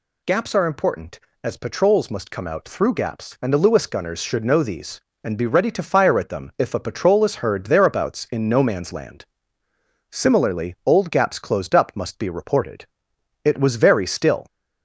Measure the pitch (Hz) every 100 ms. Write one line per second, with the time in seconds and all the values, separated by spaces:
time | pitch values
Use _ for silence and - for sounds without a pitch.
0 | _ _ - 196 233 208 170 147 175 -
1 | 82 - _ _ - - 120 - 202 202
2 | 123 101 - - 87 80 - - 220 190
3 | 92 - - - 127 143 196 220 - 104
4 | 85 85 - 117 110 156 123 80 78 -
5 | _ _ - 107 120 147 226 - - 190
6 | 190 113 90 78 69 - 123 - 117 -
7 | 175 208 214 - 117 98 95 170 180 104
8 | 71 - - 117 110 123 131 92 87 82
9 | 60 - - _ _ _ _ _ _ _
10 | _ - 262 226 117 87 87 - - 170
11 | 180 143 117 - - 104 92 170 - -
12 | 92 - 98 82 - 139 - - - _
13 | _ _ _ _ 151 147 135 113 160 131
14 | 90 - 160 117 - _ _ _